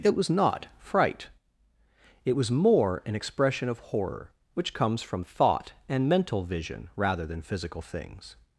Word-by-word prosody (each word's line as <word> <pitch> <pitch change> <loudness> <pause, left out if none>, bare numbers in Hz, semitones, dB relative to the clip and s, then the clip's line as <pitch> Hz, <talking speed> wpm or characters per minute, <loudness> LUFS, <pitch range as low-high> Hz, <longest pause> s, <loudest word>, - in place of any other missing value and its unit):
It 205 -1 +6
was 195 -3 +1
not 185 +3 +3
fright. - - +1 1.0
It 130 - +3
was 125 -2 +1
more 130 - +5
an 110 -2 -4
expression 130 +3 0
of 120 -1 -3
horror 105 -5 -5 0.2
which - - -2
comes 115 0 0
from 90 -3 -5
thought - - +2
and 130 +1 +1
mental 175 - +2
vision 85 0 -7
rather 95 -5 0
than 80 +1 -8
physical 75 - -7
things. - - -12
115 Hz, 155 wpm, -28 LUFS, 95-135 Hz, 1.0 s, It